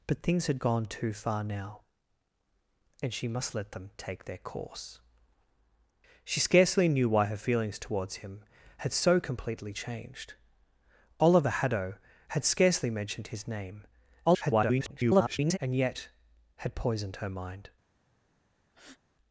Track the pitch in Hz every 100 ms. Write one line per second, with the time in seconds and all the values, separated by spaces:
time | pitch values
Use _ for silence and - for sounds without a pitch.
0 | - 147 - 175 160 131 123 117 107 -
1 | 117 107 117 107 107 101 98 107 _ _
2 | _ _ _ _ _ _ _ _ _ -
3 | 127 - 120 117 - 113 101 - 98 -
4 | - 95 - 92 - - - - - -
5 | _ _ _ _ _ _ _ _ _ _
6 | _ _ - - - 180 180 - 175 135
7 | 120 107 104 107 - 120 107 - - 101
8 | 95 - 101 98 - _ - - - -
9 | 180 180 - 127 - 113 107 98 - 117
10 | 110 123 - - _ _ _ _ _ _
11 | _ _ 160 180 139 - 131 110 92 98
12 | _ - - 147 - - 185 175 123 110
13 | 104 - 104 107 - 107 95 104 - _
14 | _ _ - 180 151 110 107 127 - -
15 | 120 147 120 - 147 185 131 131 127 -
16 | - _ _ _ _ - 120 - 127 110
17 | 101 98 101 95 90 95 98 _ _ _
18 | _ _ _ _ _ _ _ _ - -
19 | _ _ _